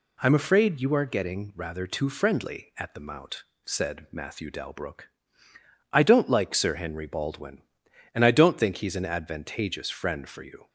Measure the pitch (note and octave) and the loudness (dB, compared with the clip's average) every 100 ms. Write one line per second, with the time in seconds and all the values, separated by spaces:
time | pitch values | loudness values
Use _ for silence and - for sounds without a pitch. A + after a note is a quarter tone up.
0 | _ _ C3 C#3+ - F#3+ A3 D3 C3 D3 | _ _ 4 4 6 4 4 0 0 0
1 | C#3 G#2+ F2+ F#2+ G2+ F2 F2 F2 F#2 - | 0 -2 -4 -6 -8 -10 -8 -6 -6 -2
2 | C#3 - G#3+ E3+ - - - - - - | -4 0 0 0 -4 -10 -14 -12 -12 -10
3 | D2 C#2+ C#2 - - _ - - D2 D2 | -12 -12 -12 -14 -14 _ -10 -4 -4 -6
4 | D#2 E2+ C#2 - D2+ D2 C#2 C#2+ C#2+ - | -12 -10 -10 -10 -12 -10 -12 -10 -12 -12
5 | - _ _ _ _ - _ _ _ C#3 | -20 _ _ _ _ -20 _ _ _ 6
6 | D3+ B3 A#2 A#2+ F#2+ - F#2 D2 E2 D#2 | 8 6 6 2 2 0 -2 -2 -6 -6
7 | D#2 D#2+ D2+ - D2 C#2 _ _ _ _ | -6 -6 -6 -8 -16 -16 _ _ _ _
8 | _ A2+ A#2+ A#2 E3+ - G#2+ F#2 G2 F#2 | _ 4 4 8 6 6 -2 0 -6 -4
9 | F2+ E2+ D#2+ D2+ D2+ - G2+ - - - | -4 -4 -6 -10 -8 -6 -4 -6 -10 -6
10 | F#2 D2+ - - C2+ - - | -4 -4 -10 -16 -16 -18 -20